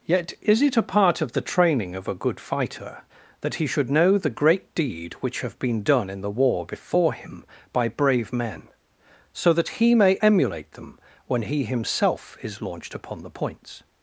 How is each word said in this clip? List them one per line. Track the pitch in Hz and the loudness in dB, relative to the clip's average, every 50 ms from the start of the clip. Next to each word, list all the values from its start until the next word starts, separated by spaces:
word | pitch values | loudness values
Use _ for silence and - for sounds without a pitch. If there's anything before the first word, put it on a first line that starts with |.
| _ | _
Yet | - 165 180 165 - - _ | 0 0 0 0 -6 -16 _
is | - - 214 226 | 2 2 4 4
it | 277 285 254 | 4 4 4
a | 240 - | 2 0
part | - - 190 196 185 190 - | 2 2 4 4 4 4 2
of | 160 120 - | -4 -2 -2
the | 131 | -4
training | 120 - - 180 175 170 151 123 98 90 90 | -4 0 2 4 4 4 4 0 -2 -2 -6
of | 95 95 | -6 -4
a | - 98 | -6 -6
good | 92 - 127 110 - | -2 -2 -4 -4 -4
fighter, | - - 143 143 131 - - - 101 104 - - - _ _ - - _ _ _ | -6 -6 -2 -2 -2 -4 -6 -12 -12 -14 -14 -16 -20 _ _ -20 -20 _ _ _
that | - 143 127 | -6 -6 -4
he | - 160 | -4 -4
should | 135 - 156 131 120 | -2 0 -2 -2 2
know | 139 151 170 185 202 | 2 4 4 4 4
the | 196 - 147 | 2 0 -2
great | 113 - 147 156 180 190 - _ _ | -2 2 2 2 2 2 -2 _ _
deed | - 156 127 85 82 85 87 - | -2 -2 -2 -4 -8 -10 -12 -8
which | - - 123 - - | -6 -6 -6 -4 -4
have | - 120 - _ | -8 -8 -6 _
been | - 123 117 110 104 | -2 -2 -2 0 2
done | - 143 123 101 95 | 4 2 2 2 -2
in | 98 98 | -6 -6
the | 95 101 | -6 -6
war | 101 117 135 127 101 87 85 | 0 2 2 2 2 0 -4
before | 87 104 - - - - 180 175 151 123 | -6 -10 -12 -8 -2 0 2 2 0 -2
him | - - - - 85 - _ - - - _ - | -4 -12 -14 -16 -16 -18 _ -20 -20 -20 _ -2
by | 127 120 | -2 -2
brave | 117 - - 143 139 131 123 113 - - | 0 0 0 2 2 2 0 -2 -4 -4
men, | 120 120 110 90 80 - - _ _ _ _ _ _ _ _ - _ _ _ _ | -4 -4 -6 -8 -10 -16 -20 _ _ _ _ _ _ _ _ -20 _ _ _ _
so | - - 175 160 | 2 2 4 4
that | 165 160 - | 4 0 -2
he | - - 226 233 240 | 0 2 4 4 6
may | 226 202 190 196 - | 6 6 4 4 4
emulate | - 214 214 185 139 101 90 80 78 _ | 4 4 4 4 2 2 -2 -6 -10 _
them | - - - 73 69 _ _ - - _ _ | -14 -14 -14 -14 -16 _ _ -20 -20 _ _
when | _ 127 120 | _ -2 -2
he | 107 98 143 147 123 | -2 -2 -2 -4 -2
himself | 104 127 117 113 - - - 214 185 - - - - - - | -2 -2 -4 -4 -4 -2 0 0 0 0 -2 -10 -20 -16 -10
is | - 110 101 - | -10 -10 -8 -6
launched | 110 98 87 85 - - - | -8 -8 -8 -8 -12 -12 -12
upon | - - - 104 85 | -12 -10 -10 -12 -12
the | 87 87 | -12 -14
points. | - - 156 123 - _ _ - - - _ _ _ _ | -8 -6 -6 -6 -6 _ _ -20 -20 -20 _ _ _ _